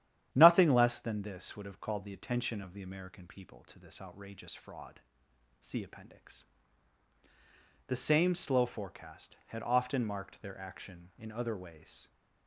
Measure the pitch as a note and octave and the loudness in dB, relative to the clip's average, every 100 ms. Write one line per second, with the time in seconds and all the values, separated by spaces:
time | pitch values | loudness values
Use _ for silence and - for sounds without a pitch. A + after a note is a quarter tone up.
0 | _ _ _ - E3 F3 E3+ B2 A#2+ - | _ _ _ 10 10 12 8 8 6 2
1 | A#2 G#2+ G2+ F#2 - - G2 G2 - G#2 | -4 -4 -4 -8 -10 -10 -10 -8 -6 -4
2 | G2 F#2+ - B2 - G#2+ F#2+ F#2+ F#2 F#2+ | -6 -12 -4 -2 -2 -4 -6 -8 -8 -8
3 | F#2 - F2 - F2+ B1 - F2 F2 - | -10 -14 -14 -14 -14 -16 -20 -18 -16 -12
4 | F#2+ F#2 G2+ G2 - - - E2 C2+ - | -12 -12 -12 -12 -12 -12 -12 -10 -12 -14
5 | _ _ _ _ _ _ - B2 F#2 - | _ _ _ _ _ _ -8 -6 -6 -12
6 | F#2+ - - - - _ _ _ _ _ | -18 -20 -20 -20 -20 _ _ _ _ _
7 | _ _ _ _ - - _ _ - B2 | _ _ _ _ -20 -20 _ _ -6 -4
8 | - D3+ F3+ F3 - C3 B2 - F#2+ - | 2 4 4 0 2 2 2 -2 -8 -10
9 | E2 D#2+ - - _ A2+ A2+ B2 B2 C3 | -16 -14 -18 -20 _ -8 2 2 2 0
10 | A2 G2+ F#2+ - G2 F#2+ F#2+ - - F2 | 0 -2 -8 -12 -12 -8 -10 -10 -14 -14
11 | F2 - A2 A2 A#2 G2+ F2+ D#2+ D#2+ - | -16 -12 -8 -4 -4 -4 -8 -14 -14 -14
12 | - _ _ _ | -14 _ _ _